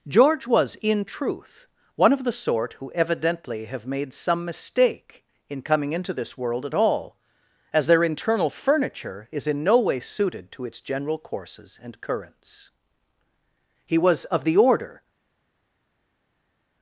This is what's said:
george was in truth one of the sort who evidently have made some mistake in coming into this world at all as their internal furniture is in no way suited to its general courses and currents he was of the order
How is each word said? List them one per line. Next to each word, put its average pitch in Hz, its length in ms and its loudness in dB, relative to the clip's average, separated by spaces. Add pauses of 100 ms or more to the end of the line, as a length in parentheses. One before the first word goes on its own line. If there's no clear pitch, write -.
george 254 400 4
was 170 280 2
in 214 300 -2
truth - 600 -8 (280)
one 202 180 6
of 269 100 -2
the 247 80 -2
sort 120 420 -2
who - 200 -12
evidently 160 720 -2
have 110 200 -10
made 139 280 -6
some 170 300 0
mistake - 800 -2 (240)
in 139 140 -8
coming 147 320 0
into 175 200 -4
this 127 240 -6
world 123 280 -4
at 135 80 -8
all 156 440 0 (540)
as 156 140 2
their 165 180 8
internal 170 460 0
furniture 131 840 -2
is 139 140 -2
in 147 180 -2
no 220 160 4
way 165 200 0
suited 123 520 -4
to 123 140 -10
its 113 160 -8
general 143 380 -4
courses - 640 -10
and 120 200 -16
currents - 720 -8 (1120)
he 165 120 0
was 170 280 4
of 151 180 -2
the 160 140 2
order 208 460 2 (1800)